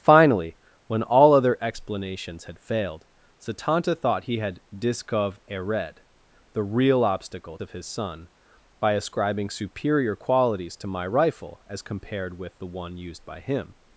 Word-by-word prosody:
Finally, 130 - +8 0.3
when 110 -1 -1
all 140 +6 +9
other 130 -4 +6
explanations 95 -6 -7
had 85 - -15
failed, 100 -9 -5 0.3
Satanta 170 +2 -1
thought 165 - 0
he 120 -3 -3
had 100 -4 -5 0.2
discov 105 -2 -2
ered 100 +2 -5 0.6
the 110 - -1
real 125 +5 +3
obstacle 95 -4 -4
of - - -10
his - - -12
son, 80 +3 -8 0.5
by 105 -1 +3
ascribing 100 0 -2
superior 110 +3 -1
qualities 115 -9 +1
to 100 - -10
my 90 -1 -5
rifle 95 - 0
as - - -9
compared 95 -2 -8
with 90 -1 -13
the 95 - -11
one 90 -1 -10
used 90 -2 -14
by - - -14
him. - - -5
105 Hz, 145 wpm, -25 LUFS, 95-120 Hz, 0.6 s, all